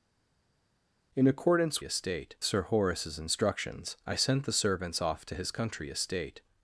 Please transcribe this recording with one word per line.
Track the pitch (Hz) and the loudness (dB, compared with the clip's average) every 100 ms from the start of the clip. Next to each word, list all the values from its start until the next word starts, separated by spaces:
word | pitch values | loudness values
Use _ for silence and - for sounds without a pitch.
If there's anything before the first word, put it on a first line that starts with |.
| _ _ _ _ _ _ _ _ _ _ _ | _ _ _ _ _ _ _ _ _ _ _
"In | - 131 | 6 6
accordance | 139 175 175 165 - | 6 4 4 2 -2
estate | 67 - - 85 67 - | -4 -4 -2 -4 -6 -6
Sir | - 101 | 0 0
Horace's | 90 110 95 82 82 76 | 2 2 2 0 -6 -8
instructions, | 78 - 104 - - - - - | -4 0 2 0 -6 -8 -10 -10
I | - | -6
sent | 101 - 135 | 0 2 2
the | 139 | 0
servants | - 104 90 90 - | 0 2 0 -2 -2
off | 85 78 | -2 -2
to | - | -6
his | - 90 | -6 -6
country | - 113 - 73 | -4 -6 -6 -8
estate. | 65 - 92 69 - _ _ | -6 -4 -4 -4 -10 _ _